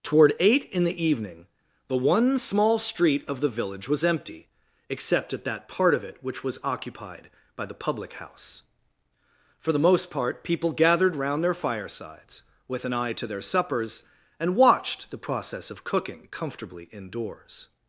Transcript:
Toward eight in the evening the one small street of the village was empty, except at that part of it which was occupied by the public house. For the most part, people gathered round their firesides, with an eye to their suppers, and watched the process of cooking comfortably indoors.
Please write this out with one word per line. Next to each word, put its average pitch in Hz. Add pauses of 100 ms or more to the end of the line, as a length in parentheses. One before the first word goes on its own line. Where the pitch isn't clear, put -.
Toward 151
eight 233
in 180
the 170
evening 104 (400)
the 131
one 220
small 220
street 156
of 131
the 139
village 98
was 147
empty, 160 (400)
except -
at 120
that 110
part 180
of 107
it 95
which 127
was 131
occupied 120 (260)
by 110
the 98
public 123
house. - (1000)
For 165
the 147
most 170
part, 131
people 165
gathered 165
round 143
their 175
firesides, 101 (240)
with 127
an 127
eye 120
to 120
their 101
suppers, 123 (340)
and 180
watched -
the -
process 107
of 101
cooking -
comfortably 90
indoors. 101 (180)